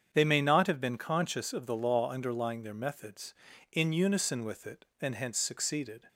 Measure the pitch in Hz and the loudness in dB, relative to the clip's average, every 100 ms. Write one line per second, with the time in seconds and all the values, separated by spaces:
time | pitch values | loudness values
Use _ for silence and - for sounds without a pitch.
0 | _ 151 151 147 143 156 190 143 127 120 | _ 4 6 6 6 6 6 0 -2 -4
1 | - 160 170 127 - 220 123 113 120 120 | -2 0 0 -4 -4 -6 -4 -2 2 2
2 | 123 131 123 120 117 117 110 104 135 - | 2 -4 -4 -2 -4 -4 -8 -6 -6 -6
3 | 107 98 - _ - - _ 165 160 160 | -16 -14 -18 _ -20 -20 _ 0 0 2
4 | 196 196 - 127 110 98 107 - - _ | 2 2 0 -4 -6 -8 -12 -16 -20 _
5 | 143 110 127 107 - - - 151 123 110 | -6 -4 -4 -4 -4 -4 -4 -4 -6 -12
6 | - | -18